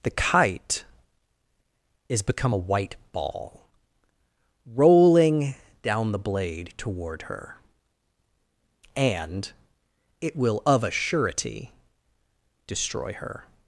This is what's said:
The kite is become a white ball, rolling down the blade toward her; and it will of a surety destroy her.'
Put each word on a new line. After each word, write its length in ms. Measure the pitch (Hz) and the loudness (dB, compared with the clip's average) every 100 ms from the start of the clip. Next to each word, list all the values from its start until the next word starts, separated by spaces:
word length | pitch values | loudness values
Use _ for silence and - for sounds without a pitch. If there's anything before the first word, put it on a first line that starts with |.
The 80 | 117 | -6
kite 720 | - - 180 120 90 - - - - _ _ _ _ _ _ _ _ _ _ _ | -4 0 2 2 -2 -8 -8 -8 -20 _ _ _ _ _ _ _ _ _ _ _
is 140 | 117 | -4
become 320 | - - 131 | -2 0 0
a 140 | 101 90 | 0 0
white 280 | 101 98 - _ | -2 -2 -12 _
ball, 560 | - 71 - - - _ _ _ _ _ _ _ _ _ _ | -8 -6 -8 -14 -18 _ _ _ _ _ _ _ _ _ _
rolling 920 | 131 117 156 175 175 175 160 156 143 - - _ | -10 6 8 10 8 8 4 2 -2 -8 -20 _
down 300 | 110 107 110 | -4 -2 -2
the 80 | 101 | -2
blade 520 | 104 98 90 82 87 - | -2 -4 -4 -8 -12 -10
toward 460 | 113 90 85 80 | -8 -6 -8 -10
her; 340 | - 50 - - _ _ _ _ _ _ _ _ _ _ _ _ _ | -10 -12 -12 -20 _ _ _ _ _ _ _ _ _ _ _ _ _
and 560 | 127 135 90 80 90 - - _ _ _ _ _ _ | -2 -2 -2 -6 -8 -10 -16 _ _ _ _ _ _
it 160 | 160 147 | -8 -2
will 260 | 123 104 | -2 0
of 200 | - 135 | 2 2
a 80 | 107 | 2
surety 800 | - - 165 104 - 113 - - _ _ _ _ _ _ _ _ _ - | -4 -2 0 -2 -4 -8 -10 -14 _ _ _ _ _ _ _ _ _ -10
destroy 440 | - - - 120 | -8 -6 -6 -8
her.' 360 | - - - - _ | -10 -12 -14 -18 _